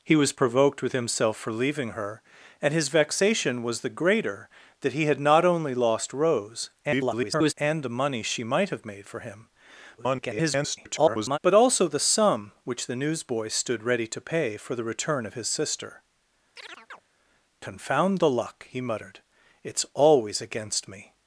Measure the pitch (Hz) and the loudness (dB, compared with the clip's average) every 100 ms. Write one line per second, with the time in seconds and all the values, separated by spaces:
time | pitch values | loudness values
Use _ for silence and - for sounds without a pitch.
0 | - 160 139 - 131 123 139 - 123 131 | 4 4 4 2 2 6 4 2 -4 -2
1 | 117 - 117 107 - 110 131 147 117 101 | -4 0 0 0 -6 -2 -2 -2 -6 -6
2 | 101 110 _ - - _ 143 160 143 156 | -8 -10 _ -20 -20 _ -2 0 2 2
3 | 147 - 196 220 147 123 117 113 131 113 | 2 2 2 2 -2 -2 -4 -4 -6 -2
4 | 165 220 117 98 110 - - _ 135 131 | 0 0 -2 -8 -16 -20 -20 _ -4 0
5 | 151 135 143 156 180 170 151 123 117 110 | 0 2 6 6 6 2 -2 0 2 0
6 | - 131 160 131 104 113 - _ 143 135 | -2 0 2 2 -2 -12 -14 _ -2 0
7 | 127 110 135 156 156 - 147 160 131 120 | 0 -2 -2 0 0 0 -2 -2 -4 -2
8 | 143 123 104 - 113 143 196 131 110 101 | -2 -2 -6 -6 -2 0 0 -4 -10 -14
9 | 98 110 110 101 113 _ - - - - | -14 -14 -14 -16 -20 _ -20 -20 -20 -6
10 | 123 131 - 110 160 139 147 - - - | -2 -2 -4 -2 0 0 -2 -8 -10 2
11 | 151 110 107 147 180 202 247 - 175 143 | 2 2 -2 0 4 6 6 4 0 2
12 | - - 208 123 101 _ - 120 - 123 | 0 4 2 2 -6 _ -8 -8 -6 -4
13 | 147 160 - 113 110 - - 113 110 120 | -2 -4 -4 -4 -2 -4 -2 -2 0 0
14 | 110 - - 165 131 104 - 123 113 110 | 0 -6 -4 -2 -2 -6 -8 -6 -4 -4
15 | - 143 107 120 107 - 151 - 104 - | -4 -4 -4 -8 -6 -4 -4 -6 -10 -16
16 | _ _ _ _ _ - 381 330 226 - | _ _ _ _ _ -20 -20 -20 -20 -20
17 | _ _ _ _ _ _ - 95 - 135 | _ _ _ _ _ _ -14 -14 -2 2
18 | 185 190 165 120 101 _ - 127 123 107 | 2 4 2 2 -2 _ -12 -8 -4 -6
19 | 98 - _ _ _ _ 117 - - - | -8 -20 _ _ _ _ -10 -8 -6 4
20 | 151 147 107 98 110 117 104 - - 98 | 6 6 4 -6 -6 -8 -6 -8 -8 -18
21 | - _ | -20 _